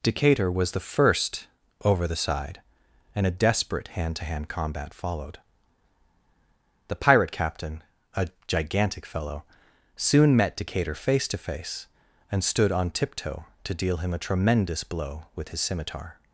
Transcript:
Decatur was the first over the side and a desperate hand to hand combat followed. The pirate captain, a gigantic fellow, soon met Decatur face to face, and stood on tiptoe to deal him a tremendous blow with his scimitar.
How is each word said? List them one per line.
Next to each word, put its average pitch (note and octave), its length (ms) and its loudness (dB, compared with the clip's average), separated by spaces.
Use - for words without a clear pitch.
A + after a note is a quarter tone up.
Decatur B2 480 4
was F2+ 200 0
the - 80 -4
first - 640 0
over F#2 220 2
the D#2+ 80 -2
side C#2+ 460 -4
and G2 120 0
a F2+ 100 -2
desperate - 520 0
hand E2 260 -4
to D#2 100 -8
hand D#2 240 -6
combat D2+ 460 -6
followed. D2+ 420 -8
The E2+ 80 -4
pirate A#2 360 4
captain, D#2+ 520 -6
a F#2 140 0
gigantic F#2 580 0
fellow, D2 380 -8
soon C#3+ 400 6
met G2+ 180 2
Decatur F2 380 -4
face - 340 0
to - 100 -4
face, - 500 -8
and G2 120 0
stood G#2 280 2
on F2+ 200 0
tiptoe - 520 -6
to F#2+ 100 -6
deal F2+ 240 0
him F2 160 -2
a F2 40 -2
tremendous F#2+ 680 2
blow D#2 420 -6
with - 140 -8
his - 100 -8
scimitar. D#2+ 600 -6